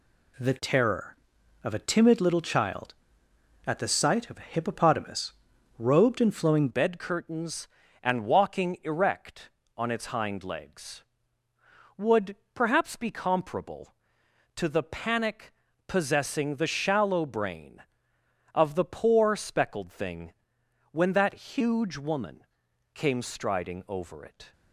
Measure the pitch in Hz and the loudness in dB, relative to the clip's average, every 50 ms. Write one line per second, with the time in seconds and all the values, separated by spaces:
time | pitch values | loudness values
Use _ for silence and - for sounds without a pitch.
0 | _ _ _ _ _ _ _ - 120 127 127 - - - - 135 123 110 95 80 | _ _ _ _ _ _ _ -4 -2 -2 -2 -2 -2 0 2 2 4 2 0 -2
1 | - - - _ _ _ _ _ _ _ _ _ - 113 104 101 _ - - 214 | -6 -14 -20 _ _ _ _ _ _ _ _ _ -8 -6 -6 -4 _ 0 4 6
2 | 226 240 233 233 180 175 165 170 160 - - 139 110 95 - - - - - _ | 8 8 8 6 4 2 2 2 -2 0 0 2 2 0 -2 -8 -12 -14 -20 _
3 | _ _ _ _ _ _ _ _ _ _ _ _ _ - 117 - 123 107 - - | _ _ _ _ _ _ _ _ _ _ _ _ _ -4 -4 -2 -2 -2 0 2
4 | - 147 180 233 233 - - - - - - 165 165 208 160 - 170 160 143 - | 2 2 2 0 -2 -8 -16 -18 -16 -6 -4 -4 -4 -4 0 4 4 4 4 4
5 | - - - - - - _ _ _ _ _ _ _ _ _ - 113 123 139 160 | -2 -8 -8 -8 -8 -8 _ _ _ _ _ _ _ _ _ -4 0 4 6 6
6 | 214 262 240 - 247 214 - - - 160 156 151 147 123 - 123 147 185 175 - | 6 6 4 2 2 2 2 2 0 2 4 4 2 2 2 0 0 0 -2 -8
7 | - - 180 170 - - 165 160 165 160 - - - _ _ _ _ _ _ _ | -6 -6 -6 -6 -6 -8 -8 -8 -8 -8 -10 -12 -14 _ _ _ _ _ _ _
8 | - 123 123 120 104 104 151 185 202 185 - 196 185 175 180 - - 151 151 156 | -2 0 0 0 0 4 4 4 4 2 -2 -4 -4 -4 -6 -6 -8 -8 -2 0
9 | 196 175 - - _ - _ - - - _ _ _ _ _ - 117 120 117 110 | 0 0 0 -4 _ -20 _ -20 -20 -20 _ _ _ _ _ -6 -4 -4 -4 -6
10 | - - - 120 107 104 101 98 95 92 87 76 73 71 _ - - - - - | -6 -6 -4 -4 -4 -4 -4 -6 -8 -8 -10 -10 -10 -16 _ -20 -18 -18 -18 -18
11 | _ _ _ _ _ _ _ _ _ _ _ _ _ _ _ - - _ _ - | _ _ _ _ _ _ _ _ _ _ _ _ _ _ _ -20 -20 _ _ -4
12 | 202 226 226 226 196 190 196 _ _ _ _ - 247 214 262 320 330 - - - | 2 4 4 4 4 0 -12 _ _ _ _ 0 2 4 4 2 2 0 -8 -8
13 | 240 220 - - - 185 185 185 170 - - 98 85 - 78 71 71 _ _ _ | -8 -8 -8 -4 0 0 0 0 0 -4 -6 -8 -6 -8 -14 -14 -14 _ _ _
14 | _ _ _ _ _ _ _ _ _ _ _ - 180 160 139 165 151 _ - - | _ _ _ _ _ _ _ _ _ _ _ -4 -4 0 0 -2 -2 _ -12 -8
15 | - 220 233 233 226 220 - - - - _ _ _ _ _ _ _ - - 190 | -4 -2 -2 0 0 -2 -4 -8 -20 -20 _ _ _ _ _ _ _ -2 -2 -2
16 | 156 123 151 147 135 - - 160 139 147 147 127 160 151 - - - 196 196 208 | 0 2 0 0 0 0 -4 -4 -2 -2 -2 -2 -2 -2 -2 -2 0 2 2 2
17 | 214 196 185 175 160 143 113 110 104 95 85 80 76 67 - - - _ _ _ | 2 2 0 -2 -2 -2 -2 -4 -4 -4 -4 -10 -16 -20 -20 -20 -20 _ _ _
18 | _ _ _ _ _ _ _ _ _ _ - - 160 147 143 180 170 - - - | _ _ _ _ _ _ _ _ _ _ 0 2 2 2 2 -4 -4 -4 -4 0
19 | - 226 226 220 220 214 208 - - - - 156 135 - - - 196 - - - | 2 4 4 6 4 4 0 -2 -6 -4 -2 -2 -2 -2 -4 -12 -12 -12 -8 -6
20 | 104 90 85 85 85 85 _ _ _ _ _ _ _ _ _ _ _ _ - 151 | -6 -6 -6 -10 -12 -16 _ _ _ _ _ _ _ _ _ _ _ _ 0 0
21 | 175 190 180 196 196 196 - - - - - - 233 240 226 226 233 190 143 143 | 0 2 4 2 2 2 -2 -8 -20 -8 -4 -2 0 0 0 0 -2 -4 -6 -8
22 | 139 147 160 139 104 78 64 - _ _ _ _ _ _ _ _ _ _ _ - | -4 -4 -4 -4 -4 -8 -12 -20 _ _ _ _ _ _ _ _ _ _ _ -2
23 | - 147 127 123 117 - - - - 110 98 92 87 92 87 92 - - 101 92 | -2 0 0 0 -6 -8 -10 -6 -4 -2 -2 -2 -4 -6 -10 -10 -8 -8 -8 -8
24 | 87 - 78 76 - - _ _ - - _ _ _ _ | -8 -8 -12 -16 -18 -18 _ _ -20 -20 _ _ _ _